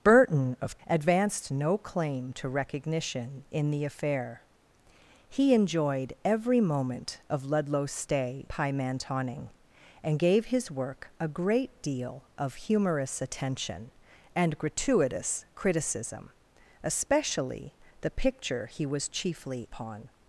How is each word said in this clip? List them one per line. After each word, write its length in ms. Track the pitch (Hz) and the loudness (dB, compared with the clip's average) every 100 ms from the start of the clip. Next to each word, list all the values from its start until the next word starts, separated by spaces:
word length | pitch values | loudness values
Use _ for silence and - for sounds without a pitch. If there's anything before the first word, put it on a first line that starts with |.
Burton, 540 | 208 240 254 151 131 127 | 10 10 8 4 2 -2
of 180 | 131 - - | -6 -8 0
advanced 640 | 165 147 180 208 - - | 2 4 4 4 -2 -4
no 260 | 139 151 208 | -2 0 0
claim 560 | - 180 156 135 127 | -2 -2 -2 -4 -6
to 140 | 123 131 | -6 -4
recognition 920 | 135 131 143 156 160 - 131 120 139 - | -2 -2 -4 -2 -2 -2 -6 -8 -10 -6
in 200 | 156 147 | -2 0
the 120 | 147 | 0
affair. 600 | 147 - 151 139 120 117 _ _ _ _ _ _ - - _ | -4 -2 -2 0 -4 -10 _ _ _ _ _ _ -20 -20 _
He 240 | - 277 | 2 6
enjoyed 640 | 233 190 165 147 135 131 - | 6 6 2 2 0 -4 -2
every 360 | 190 220 233 247 | 0 2 4 4
moment 580 | 190 143 127 120 - - _ | 4 2 0 -4 -10 -14 _
of 220 | 147 135 | -4 0
Ludlow's 400 | 151 143 143 143 | -2 2 0 -2
stay 560 | - - 143 127 135 - | -6 -2 0 0 -6 -10
Pymantoning, 1040 | - 143 139 127 131 - 131 127 135 123 - _ _ - - | -4 -2 0 -2 -4 -4 -4 -4 -6 -14 -18 _ _ -20 -6
and 160 | 160 151 | -2 2
gave 280 | 175 202 220 | 4 4 2
his 240 | 254 - | -2 -2
work 420 | 135 131 139 - _ | -6 -6 -8 -18 _
a 80 | 160 | -6
great 520 | 147 180 233 269 - | -2 0 2 0 -6
deal 440 | 151 131 123 131 _ - | -4 -4 -4 -10 _ -6
of 160 | 139 | -6
humorous 680 | - - 214 196 151 135 - | -6 0 2 2 0 -2 -6
attention 680 | 131 - 135 127 - 87 120 - - - - | -8 -4 -4 -4 -6 -8 -12 -20 -20 -20 -6
and 240 | 170 170 - | 0 0 0
gratuitous 840 | 156 - - 233 135 - - - - | -4 -2 2 4 2 0 -6 -8 -10
criticism, 760 | - 196 165 - - 113 104 92 _ _ _ - _ | -2 0 0 -2 -6 -8 -12 -14 _ _ _ -20 _
especially 920 | 151 - - 294 294 - 127 117 - _ - - | -4 -4 2 2 2 -4 -4 -8 -12 _ -20 -6
the 100 | 151 | -4
picture 580 | - 269 - - 123 107 | 0 0 0 -6 -6 -6
he 200 | - 143 | -6 -4
was 240 | 143 - | -4 -4
chiefly 560 | - 190 160 135 127 | -4 -4 -6 -8 -10
upon. 460 | 107 - 113 107 127 _ | -10 -12 -10 -12 -16 _